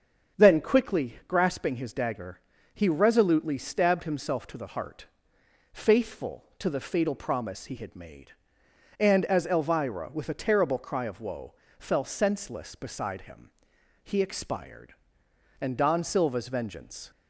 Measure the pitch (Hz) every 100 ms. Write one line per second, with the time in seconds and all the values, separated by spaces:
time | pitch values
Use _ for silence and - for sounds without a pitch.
0 | _ _ _ - 208 156 - 262 254 185
1 | 123 - - 180 180 - 156 120 123 -
2 | 120 104 90 87 _ _ _ - 208 151
3 | 214 226 190 160 160 139 - - 175 175
4 | 165 147 - 127 - - 101 - 87 -
5 | - _ _ _ _ _ _ - - 226
6 | 226 - 113 65 _ _ 180 143 - 175
7 | 160 135 - 131 107 95 - 131 101 92
8 | 85 71 65 - _ _ _ _ _ -
9 | 208 196 - 185 175 170 147 165 139 92
10 | 80 156 135 - - 208 160 131 - 135
11 | 120 95 110 78 64 _ _ _ - 160
12 | 131 - 202 202 - 107 - - 135 -
13 | 110 92 - 57 57 _ _ _ _ _
14 | - 202 190 - - 131 131 113 - _
15 | _ _ _ _ _ _ 135 123 143 170
16 | 165 202 160 123 113 127 113 82 58 -
17 | - _